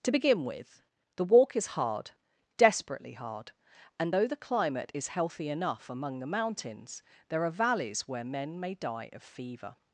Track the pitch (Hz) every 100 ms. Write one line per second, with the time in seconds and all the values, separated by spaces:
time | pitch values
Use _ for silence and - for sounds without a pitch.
0 | - 262 294 214 127 78 - - _ _
1 | _ - 185 233 269 233 - - 120 107
2 | - _ _ _ _ - 226 - - 139
3 | 123 110 117 107 - _ _ - - -
4 | 170 185 240 285 - 240 165 127 123 143
5 | - 185 165 - 147 147 180 113 - 127
6 | 143 131 131 202 226 214 120 107 117 -
7 | _ - _ 160 165 170 233 233 117 104
8 | - 123 120 139 143 175 185 190 139 113
9 | - 113 - - 123 120 101 - _